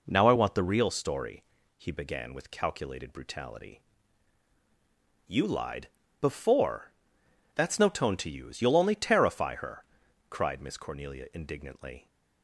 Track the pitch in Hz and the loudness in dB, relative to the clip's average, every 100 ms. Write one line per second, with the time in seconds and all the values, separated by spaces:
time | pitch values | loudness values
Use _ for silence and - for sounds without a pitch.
0 | - 95 110 120 101 - 90 107 110 - | 2 6 8 8 4 2 2 2 2 0
1 | - 69 58 50 _ _ _ _ - 80 | -4 -4 -6 -12 _ _ _ _ -8 -8
2 | 71 69 60 67 - - 85 - 71 65 | -6 -8 -8 -12 -14 -4 -4 -4 -10 -8
3 | 65 - 64 - 64 57 52 50 _ _ | -12 -12 -10 -10 -10 -12 -16 -20 _ _
4 | _ _ _ _ _ _ _ _ _ _ | _ _ _ _ _ _ _ _ _ _
5 | _ _ _ 101 202 82 60 60 - _ | _ _ _ 0 0 0 -2 -8 -12 _
6 | _ _ 143 - - 269 82 57 - _ | _ _ -2 0 4 4 4 -2 -12 _
7 | _ _ _ _ _ - 165 - 208 - | _ _ _ _ _ -2 0 4 2 4
8 | 123 92 85 67 62 - 120 160 190 208 | 0 0 -6 -10 -12 0 4 4 4 0
9 | - 214 107 - 69 62 60 55 _ _ | 2 4 4 2 -4 -4 -10 -12 _ _
10 | _ _ _ - 80 69 67 - - 71 | _ _ _ -2 -2 -2 -10 -10 -10 -10
11 | 71 67 64 85 73 71 67 65 65 64 | -10 -10 -12 -10 -8 -10 -10 -12 -14 -14
12 | _ _ _ _ | _ _ _ _